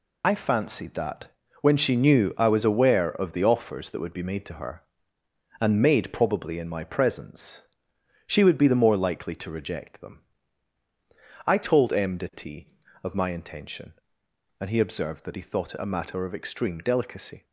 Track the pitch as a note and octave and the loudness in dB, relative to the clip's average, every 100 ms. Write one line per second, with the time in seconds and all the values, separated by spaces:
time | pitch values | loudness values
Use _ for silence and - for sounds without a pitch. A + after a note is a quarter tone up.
0 | _ _ F#3 G3+ - - - - F2 - | _ _ -2 0 0 0 0 -4 -4 -6
1 | D2+ - - _ _ _ D3 C#3+ - A#2+ | -6 -8 -16 _ _ _ 2 4 2 4
2 | C#3+ C#3 G2 - A2+ G#2+ A2 G#2+ C3 G#2+ | 6 6 4 2 2 4 2 4 4 4
3 | E2+ - F#2 F2 G2+ A#2 - C2+ - - | 0 -2 -6 2 2 2 -2 -12 -8 -8
4 | E2+ F2+ F2+ G2 - D#2 B1 D#2+ _ _ | -8 -6 -6 -6 -8 -10 -10 -10 _ _
5 | _ _ _ _ _ - A2+ G#2 C#3+ C3+ | _ _ _ _ _ -2 0 4 4 2
6 | - - A2 G2+ D2+ E2+ E2+ E2 D#2+ - | 0 0 0 0 -4 -8 -6 -8 -6 0
7 | B2+ - - - - - _ _ _ _ | 0 0 -10 -6 -6 -8 _ _ _ _
8 | _ _ - - G3 C#3 C#3+ B2 A#2 G2+ | _ _ -2 4 4 6 4 6 4 4
9 | F#2 E2 - E2+ F#2 D#2+ D2 D#2+ - - | 0 -2 -8 -8 -8 -8 -8 -8 -10 -18
10 | - - _ _ _ _ _ _ _ _ | -20 -20 _ _ _ _ _ _ _ _
11 | _ _ - - - F#3 - D#3 B2 G2+ | _ _ -20 -6 0 0 4 4 4 0
12 | F#2+ F2+ F2+ - D2+ D2 - _ _ _ | -2 -4 -8 -8 -10 -12 -18 _ _ _
13 | F#2 F#2+ F#2 E2+ - D2+ D#2 - - _ | -6 -4 -4 -4 -10 -14 -12 -14 -14 _
14 | _ _ _ _ _ _ G2 A2+ G2+ - | _ _ _ _ _ _ -2 0 0 0
15 | D#2 D#2 - - - G2 F2 - G2+ F2+ | -4 -6 -10 -12 -6 -6 -4 -6 -4 -4
16 | D#2+ F#2+ F#2 F#2 - - A2+ E2 A#2+ B2 | -4 -6 -6 -6 -6 -4 -4 -2 -2 -2
17 | - G2 - - _ | -2 -8 -10 -12 _